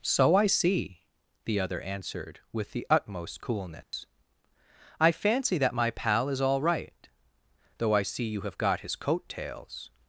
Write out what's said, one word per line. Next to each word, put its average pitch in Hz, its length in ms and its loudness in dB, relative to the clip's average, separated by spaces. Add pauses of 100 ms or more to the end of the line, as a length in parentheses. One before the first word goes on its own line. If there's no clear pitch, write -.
"So 143 300 4
I 202 140 4
see," 170 560 0 (420)
the 104 140 0
other 92 200 -2
answered 95 600 -8 (120)
with 110 200 -4
the - 180 -6
utmost 98 500 0
coolness. - 680 -8 (920)
"I 165 120 8
fancy 214 480 0
that 131 160 2
my 117 160 0
pal 117 360 0
is 135 140 -2
all 135 180 2
right, 139 480 -4 (720)
though 110 140 4
I 101 100 4
see - 200 -4
you 107 180 -2
have 98 140 -6
got 95 240 2
his - 160 -8
coat 170 320 -2
tails." - 640 -10 (180)